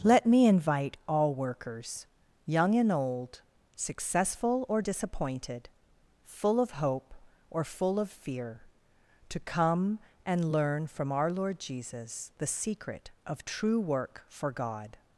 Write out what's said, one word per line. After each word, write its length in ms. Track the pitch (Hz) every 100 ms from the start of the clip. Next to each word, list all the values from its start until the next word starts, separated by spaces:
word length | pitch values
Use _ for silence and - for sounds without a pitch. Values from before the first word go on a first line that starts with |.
Let 220 | 202 247
me 220 | 233 247 240
invite 500 | 185 156 143 139 - -
all 280 | 151 151
workers, 720 | 135 131 123 127 117 - - - _ _ _ -
young 260 | 160 180
and 180 | 233 226
old, 500 | 160 131 123 123 - _ _ _
successful 920 | - - - - 175 190 - 240 254 254
or 140 | 220
disappointed, 920 | 202 190 208 - 139 131 - 120 - _ _ _ _ _
full 380 | - - 208 233
of 100 | 247
hope 440 | 143 147 131 _ - - _ _
or 140 | 165
full 340 | 151 - 185 202
of 100 | 208
fear, 520 | - - 127 120 113 - _ _ _ _ _ -
to 120 | -
come 580 | - 175 165 170 190 214 - _
and 280 | - 175 165
learn 340 | 156 147 147 156
from 240 | - 139
our 220 | 139 160
Lord 260 | 185 190 180
Jesus 720 | - 127 117 120 113 - - -
the 100 | 151
secret 640 | - - 208 - 107 - - -
of 180 | 151
true 360 | - - 214 226
work 420 | 180 135 123 - -
for 240 | - 143
God. 460 | 127 120 107 107 - _